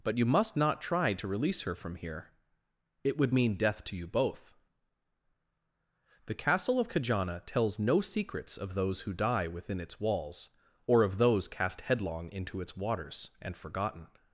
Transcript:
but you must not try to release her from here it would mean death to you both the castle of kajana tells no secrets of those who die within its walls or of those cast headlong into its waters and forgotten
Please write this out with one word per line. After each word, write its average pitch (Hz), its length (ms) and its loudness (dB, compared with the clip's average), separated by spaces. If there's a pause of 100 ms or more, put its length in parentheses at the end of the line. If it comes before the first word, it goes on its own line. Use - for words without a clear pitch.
but 113 140 2
you 120 80 6
must 160 320 4
not 151 240 2
try 170 320 2
to 95 140 -4
release 117 360 0
her 87 120 -2
from 85 200 -8
here 82 360 -10 (720)
it 135 140 2
would 131 180 4
mean 120 220 4
death 107 300 0
to 95 120 -6
you 85 100 -6
both - 460 -2 (1700)
the 110 80 -6
castle 185 460 2
of 233 80 0
kajana 98 580 -2
tells - 340 0
no 131 220 4
secrets - 560 -4
of 95 180 -6
those 95 260 0
who 98 120 -4
die 104 340 0
within 87 320 -6
its - 200 -10
walls 90 500 -2 (360)
or 117 180 6
of 95 140 2
those 113 300 4
cast - 340 -4
headlong 85 500 -2
into 92 300 -6
its 90 160 -8
waters 95 540 -6 (100)
and - 160 -8
forgotten 87 500 -6 (260)